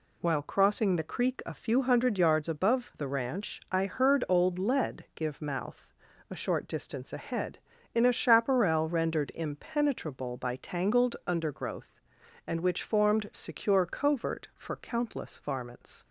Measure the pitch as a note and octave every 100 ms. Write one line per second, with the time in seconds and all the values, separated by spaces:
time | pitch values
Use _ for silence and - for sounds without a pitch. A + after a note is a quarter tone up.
0 | _ _ E3+ D#3 - - G3 - G3+ F3
1 | - - B3 - - D#3+ - A#3+ B3 B3
2 | B3 F#3+ E3+ D#3 D#3 D3+ G3 B3+ - -
3 | C#3 C3+ B2 E3 - - - F#3 F#3+ -
4 | C4 C#4 - F3+ F3+ F3 G3 C#4 C3 B2
5 | - - D#3 C#3 D3 C3+ - - - _
6 | - - _ F3+ - E3 - D3+ - C#3
7 | B2+ D3 - A#3+ G#2 C#2+ _ _ _ A#3
8 | B3 B3 - A#3 A#3 C4 F#3 D#3+ D#3+ E3
9 | E3 D#3+ C#3+ - D#3+ D3 - D4 D4 -
10 | D#3+ B2+ B2+ B2 B2+ B2+ - F3 F#3+ A#3+
11 | B3 - - E3+ D#3 C#3+ B2 G2 - _
12 | _ _ - - - E3 F3+ F3 - G#3
13 | G#3 G#3+ G#3 - - - - G3 F3 -
14 | C#4+ C#4+ C#3+ - - _ - - - A#3
15 | A#3+ - A#2 - - C3+ A#2+ B2 - -
16 | -